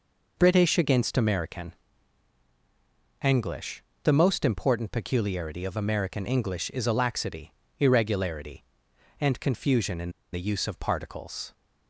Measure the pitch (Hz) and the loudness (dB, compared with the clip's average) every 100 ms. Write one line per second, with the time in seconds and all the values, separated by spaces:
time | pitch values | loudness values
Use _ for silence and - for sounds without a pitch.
0 | _ _ _ _ 180 180 175 - 143 127 | _ _ _ _ 6 6 4 2 4 2
1 | 117 123 107 98 82 - 85 - _ _ | 2 2 2 0 -2 -8 -10 -14 _ _
2 | _ _ _ _ _ _ _ _ _ _ | _ _ _ _ _ _ _ _ _ _
3 | _ _ 139 131 92 78 - - _ _ | _ _ 2 2 0 -6 -10 -14 _ _
4 | - 143 185 - 127 101 139 113 110 120 | 2 4 4 2 0 0 0 0 -2 -6
5 | - 123 101 90 80 78 92 101 101 107 | -2 -2 0 -2 -4 -6 -4 -2 -2 0
6 | 95 107 98 127 101 90 - 131 113 113 | -2 -4 -2 -2 -2 -4 -6 -4 -2 0
7 | 123 - 95 76 73 _ _ _ 139 123 | -2 -2 -8 -8 -16 _ _ _ 4 4
8 | 107 98 92 78 76 69 _ _ _ _ | 2 -2 -2 -4 -10 -16 _ _ _ _
9 | _ _ 143 127 143 120 143 127 104 85 | _ _ -2 0 -2 -2 0 0 0 -4
10 | 87 - _ 87 95 101 - 92 - 85 | -6 -10 _ -6 -4 -2 -4 -4 -2 -2
11 | - 78 - - - _ _ _ | -4 -12 -12 -14 -14 _ _ _